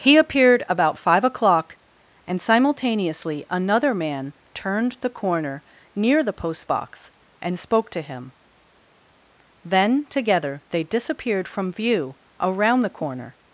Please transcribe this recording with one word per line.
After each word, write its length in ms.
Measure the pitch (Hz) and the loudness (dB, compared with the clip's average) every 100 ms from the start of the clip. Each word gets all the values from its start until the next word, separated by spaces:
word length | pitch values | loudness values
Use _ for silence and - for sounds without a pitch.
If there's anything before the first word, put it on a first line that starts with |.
He 160 | 269 302 | 6 6
appeared 460 | 311 277 254 247 - | 4 4 4 4 2
about 300 | 180 160 - | 0 0 0
five 300 | - 175 247 | 2 4 2
o'clock 500 | 254 214 165 - - _ _ _ _ - | 2 4 4 0 -18 _ _ _ _ -6
and 140 | 180 | -6
simultaneously 1040 | - 226 269 294 254 220 180 156 165 151 - | 2 4 4 0 -2 0 -2 -4 -6 -6 -4
another 440 | 180 185 220 277 | -4 0 2 2
man 380 | 202 156 139 135 - _ | 0 -2 -4 -8 -12 _
turned 400 | - 190 202 240 - | -10 -4 -2 -2 -4
the 80 | 247 | -8
corner 520 | - 196 170 147 139 _ - _ | -4 -2 -2 -4 -8 _ -20 _
near 300 | - 220 294 | -2 2 2
the 80 | 240 | 0
post 380 | - 165 160 - | -4 -6 -6 -4
box 460 | 135 - - - _ _ _ | -4 -4 -18 -20 _ _ _
and 160 | 175 180 | -6 -6
spoke 320 | - 226 220 | 0 0 0
to 140 | 175 | -8
him. 300 | 151 127 127 _ _ _ _ _ _ _ _ _ _ _ _ _ | -8 -12 -12 _ _ _ _ _ _ _ _ _ _ _ _ _
Then, 420 | 170 190 202 269 294 | 0 2 4 2 0
together, 520 | 277 220 180 147 143 _ | -4 0 0 0 -10 _
they 120 | 170 | -4
disappeared 640 | 156 226 - 294 247 196 180 | -2 -4 -2 -6 -2 -2 -4
from 240 | - 190 | -6 -6
view 440 | 175 226 214 135 - _ _ | -4 0 0 -2 -10 _ _
around 440 | 185 190 214 254 | -4 0 2 2
the 80 | 214 | 0
corner. 480 | - 151 127 120 _ _ | -4 -8 -8 -12 _ _